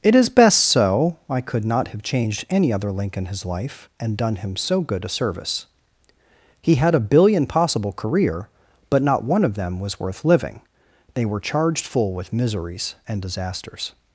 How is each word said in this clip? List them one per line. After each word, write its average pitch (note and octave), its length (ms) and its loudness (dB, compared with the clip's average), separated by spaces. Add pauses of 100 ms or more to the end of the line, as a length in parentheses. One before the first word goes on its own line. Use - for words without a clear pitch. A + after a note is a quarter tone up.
"It A3 120 6
is B3+ 140 6
best - 360 6
so. B2+ 520 4 (120)
I B2+ 120 0
could A#2 220 -2
not A#2 260 0
have G#2+ 120 -10
changed A2+ 480 -2
any F#3 220 2
other G2+ 220 -2
link G2 240 -4
in F#2+ 80 -4
his F#2+ 200 -8
life F#2+ 440 -6 (100)
and A2 180 -4
done A2+ 200 -2
him F#2+ 180 -6
so F#3 260 0
good G#2 220 -4
a F2+ 60 -10
service. - 580 -6 (960)
He E3 140 2
had D#3+ 200 2
a C3+ 60 2
billion D3+ 460 4
possible C3+ 440 -2
career, A2 560 -2 (420)
but C3+ 140 2
not C#3 220 0
one F#3 180 0
of A2 120 0
them F2+ 260 -6
was G2 200 -6
worth F#2 240 -6
living; D3+ 380 2 (540)
they A#2+ 100 0
were G#2 140 -2
charged D#3 460 -2
full G#2 280 -2
with F2+ 180 -8
miseries G#2 600 -4 (140)
and G#2 140 -6
disasters. - 720 -8 (220)